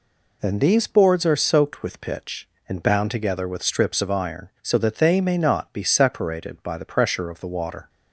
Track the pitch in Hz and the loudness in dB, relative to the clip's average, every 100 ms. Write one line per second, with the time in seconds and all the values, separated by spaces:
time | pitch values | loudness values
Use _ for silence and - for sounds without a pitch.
0 | _ _ _ _ 101 101 147 220 - 214 | _ _ _ _ -2 2 4 2 4 6
1 | 190 180 170 147 - 156 147 - 92 - | 6 4 2 2 4 4 2 -2 -8 -6
2 | - 73 - - - _ - 92 104 101 | -6 -6 -8 -14 -14 _ -8 -2 0 0
3 | 104 113 104 92 92 90 - - 104 - | 0 -4 -4 -4 -6 -6 -4 -2 -2 -2
4 | 95 98 87 80 101 _ - 120 107 - | -2 -2 -4 -8 -14 _ -4 0 0 2
5 | 156 185 185 180 156 90 - 101 98 - | 2 2 0 0 2 0 -2 -8 -2 2
6 | 135 - 85 82 85 82 - 82 85 - | 2 2 -4 -4 -8 -10 -8 -8 -4 0
7 | 117 - 85 85 90 87 82 85 - _ | 0 0 -6 -8 -8 -4 -6 -8 -16 _
8 | _ | _